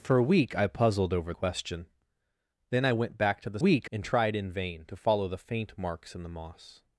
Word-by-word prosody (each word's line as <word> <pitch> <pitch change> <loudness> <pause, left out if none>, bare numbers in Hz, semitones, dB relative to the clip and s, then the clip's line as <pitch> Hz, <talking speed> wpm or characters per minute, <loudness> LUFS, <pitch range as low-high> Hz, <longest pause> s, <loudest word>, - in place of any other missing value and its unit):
For 130 - +4
a 125 - +6
week 160 - +4
I 100 +3 +3
puzzled 100 -2 +2
over 85 -1 -2
question; 85 0 -5 0.8
then 125 +1 +1
I 130 - +5
went 115 -1 -1
back 105 -1 +1
to - - -8
the 105 - -8
week 165 - +4
and 105 -3 -6
tried 110 -4 +2
in 100 -2 -4
vain 90 -4 -6
to 95 - -13
follow 100 0 +1
the 95 +1 -7
faint 110 +1 -7
marks 85 -3 -8
in 90 - -10
the 85 - -12
moss. 80 0 -15
100 Hz, 225 wpm, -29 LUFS, 90-115 Hz, 0.8 s, a